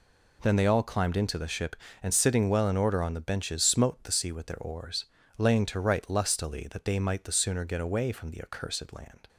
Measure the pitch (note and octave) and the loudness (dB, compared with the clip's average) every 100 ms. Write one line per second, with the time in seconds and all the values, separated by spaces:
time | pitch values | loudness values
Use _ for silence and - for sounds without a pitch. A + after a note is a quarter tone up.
0 | _ _ _ _ G#2+ G2+ G2 A2+ - - | _ _ _ _ 2 4 6 4 2 0
1 | F2+ F#2 G#2 E2 D#2+ - E2+ - - - | 0 2 0 -2 -6 -4 -4 -6 -18 -8
2 | F#2+ - C3+ A#2+ G2+ G#2 G#2+ F#2+ G#2+ F#2+ | -2 2 4 4 4 4 4 4 2 2
3 | E2+ E2 D#2+ G2 - D#2+ - - B2+ - | 0 -4 -2 -4 -2 0 2 4 2 0
4 | - - F2 E2 - E2+ E2 E2 E2+ - | -4 -4 -2 -8 -10 -8 -8 -10 -8 -10
5 | - _ _ - A2 A2+ G2+ F#2+ G2+ F#2 | -10 _ _ 0 4 4 2 0 0 0
6 | - G2 G2+ - D#2+ C#2+ - F#2+ - G2 | 0 0 0 -2 -4 -8 -8 -6 -2 0
7 | F#2+ F#2+ - - - F2+ F2 F2 E2+ G#2+ | 0 -2 -2 -2 0 -2 -4 -4 -2 -2
8 | B2+ - D#2+ E2 - - - - - - | -2 -6 -10 -10 -12 -10 -8 -8 -10 -16
9 | - - - | -18 -20 -20